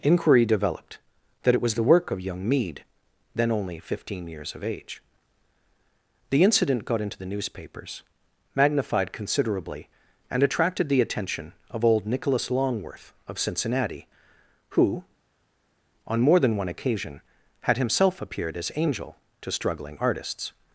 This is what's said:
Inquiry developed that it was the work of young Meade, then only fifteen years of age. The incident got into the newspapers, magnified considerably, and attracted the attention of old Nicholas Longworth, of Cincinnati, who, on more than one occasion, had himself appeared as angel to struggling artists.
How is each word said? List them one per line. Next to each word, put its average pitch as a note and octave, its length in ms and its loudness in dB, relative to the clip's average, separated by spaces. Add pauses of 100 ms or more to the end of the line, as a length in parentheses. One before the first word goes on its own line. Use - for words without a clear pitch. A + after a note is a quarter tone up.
Inquiry D3 420 6
developed G2+ 520 0 (460)
that B2+ 100 6
it A#2 80 2
was A2+ 160 0
the A#2 80 0
work D#3 260 6
of F#2+ 120 -2
young F#2 260 -4
Meade, A2 380 0 (500)
then A#2 160 0
only F#2 300 -2
fifteen F#2 480 -6
years D2+ 260 -10
of D#2+ 80 -10
age. - 400 -8 (1300)
The C#3+ 160 4
incident D3 400 2
got A2+ 160 0
into G2+ 160 -6
the F#2 80 -10
newspapers, F#2+ 760 -8 (520)
magnified C3+ 560 2
considerably, F#2+ 800 -4 (420)
and B2 100 0
attracted E3 460 0
the C#3 140 4
attention F2+ 500 -4 (180)
of G#2+ 140 -4
old A2 240 4
Nicholas B2+ 420 0
Longworth, B2 600 -4 (160)
of G2 120 -10
Cincinnati, G#2+ 680 -4 (600)
who, A#2 340 2 (1040)
on A2+ 140 0
more D3+ 180 6
than A#2+ 180 2
one G2 120 -2
occasion, F2 540 -4 (400)
had A#2 140 2
himself C3+ 460 0
appeared E2 340 -6
as E2+ 200 -6
angel C3+ 420 -2 (220)
to F#2+ 100 -8
struggling D#2 480 -4
artists. - 540 -4 (220)